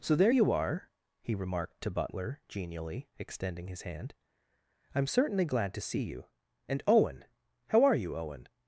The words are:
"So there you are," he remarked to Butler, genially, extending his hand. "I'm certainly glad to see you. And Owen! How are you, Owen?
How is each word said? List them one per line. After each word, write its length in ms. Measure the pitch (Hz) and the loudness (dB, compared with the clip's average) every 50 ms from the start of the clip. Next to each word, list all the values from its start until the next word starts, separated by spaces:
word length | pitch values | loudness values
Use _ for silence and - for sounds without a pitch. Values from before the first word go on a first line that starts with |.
| - | 2
"So 120 | - 156 | 2 4
there 160 | 147 185 226 | 4 6 6
you 240 | 269 254 208 127 90 | 6 4 4 4 4
are," 380 | 78 78 90 139 185 - _ _ _ _ _ _ _ | 2 2 0 -2 -4 -6 _ _ _ _ _ _ _
he 140 | _ - 110 | _ -4 -2
remarked 460 | 98 95 92 92 87 82 - _ _ | -2 -2 -2 -2 -4 -4 -4 _ _
to 100 | - 104 | -6 -4
Butler, 500 | 90 - 76 - - 92 92 110 139 _ _ | -2 -2 -4 -2 -4 -6 -6 -6 -8 _ _
genially, 600 | _ - 104 90 85 85 82 82 80 82 117 - _ _ - | _ -8 -8 -6 -6 -6 -6 -6 -6 -6 -8 -10 _ _ -12
extending 480 | 98 - - - - 92 87 85 87 | -12 -10 -8 -6 -4 -4 -4 -6 -8
his 140 | 95 92 - | -8 -10 -8
hand. 340 | - 92 82 78 95 139 - _ _ _ _ _ _ _ _ _ _ _ _ _ _ _ - | -8 -8 -8 -8 -8 -10 -12 _ _ _ _ _ _ _ _ _ _ _ _ _ _ _ -2
"I'm 120 | 139 139 | -2 -2
certainly 360 | 135 - 240 285 - 214 190 180 | 2 2 2 2 2 0 0 0
glad 300 | 147 135 117 101 98 - | 0 0 0 0 -2 -4
to 80 | 104 | -8
see 220 | - - - - 120 | -8 -4 -4 -4 -4
you. 240 | 87 65 64 - _ _ _ _ _ _ _ _ - | -4 -6 -10 -12 _ _ _ _ _ _ _ _ -6
And 160 | 135 139 - | -6 -2 2
Owen! 380 | - 226 226 117 82 67 - - _ _ _ _ _ _ _ _ | 4 6 6 6 4 -2 -10 -18 _ _ _ _ _ _ _ _
How 160 | _ - 226 269 | _ 4 6 6
are 120 | 285 208 | 6 4
you, 220 | 131 95 82 73 | 2 0 -2 -2
Owen? 300 | 80 82 76 71 65 60 - _ _ _ | -4 -4 -6 -8 -10 -14 -20 _ _ _